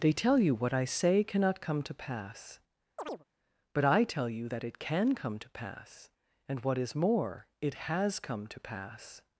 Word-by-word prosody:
They 155 Hz, -, +7 dB
tell 255 Hz, -, +5 dB
you 160 Hz, -, +5 dB
what 125 Hz, +3 st, -1 dB
I 130 Hz, 0 st, +3 dB
say 180 Hz, +9 st, +4 dB
cannot 195 Hz, -2 st, +1 dB
come 150 Hz, -3 st, -1 dB
to -, -, -8 dB
pass, 110 Hz, -7 st, -9 dB, 1.1 s
but 145 Hz, -, +2 dB
I 205 Hz, +12 st, +7 dB
tell 125 Hz, -, -2 dB
you 115 Hz, +1 st, -5 dB
that 120 Hz, 0 st, -5 dB
it 120 Hz, -, -7 dB
can 205 Hz, -, +2 dB
come 110 Hz, -, -6 dB
to -, -, -14 dB
pass, -, -, -12 dB, 0.4 s
and 135 Hz, -3 st, -5 dB
what 135 Hz, -1 st, +1 dB
is 125 Hz, -3 st, -2 dB
more 185 Hz, +7 st, +1 dB
it 145 Hz, -2 st, -1 dB, 0.2 s
has 195 Hz, +4 st, +1 dB
come 110 Hz, -6 st, -6 dB
to -, -, -13 dB
pass. -, -, -11 dB
145 Hz, 185 wpm, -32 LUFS, 125-190 Hz, 1.1 s, They